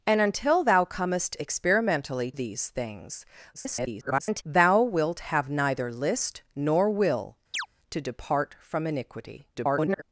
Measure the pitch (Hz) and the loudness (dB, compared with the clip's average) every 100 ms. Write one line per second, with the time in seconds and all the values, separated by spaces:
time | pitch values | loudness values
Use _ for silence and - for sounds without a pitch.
0 | - 214 202 - 277 339 269 185 180 - | 2 4 2 2 2 4 6 4 4 -2
1 | 180 180 - - 147 - 180 208 226 151 | -2 -2 -4 -6 -6 -2 2 2 2 0
2 | 143 127 123 139 120 98 - - 117 104 | -2 -4 -4 -4 -6 -6 -6 -6 -6 -8
3 | - - - - - - - - 127 107 | -14 -16 -18 -20 -20 -14 -10 -6 -6 -6
4 | - 135 - 214 156 160 175 202 247 175 | -2 -2 -2 -6 0 4 6 6 4 2
5 | 156 170 - 156 135 147 139 135 123 120 | 0 -2 -2 -2 0 0 0 0 -4 -2
6 | 147 247 - - _ - 147 160 208 208 | -2 -2 -6 -10 _ -4 0 2 2 2
7 | 190 120 104 - _ - - _ _ 165 | 2 0 -4 -14 _ -12 -12 _ _ -6
8 | 131 117 - 143 147 - _ 160 160 147 | -6 -10 -2 -2 -2 -8 _ -4 -2 -4
9 | 117 - - 120 - - 139 143 151 - | -6 -12 -14 -18 -14 -4 0 2 0 -2
10 | - | -4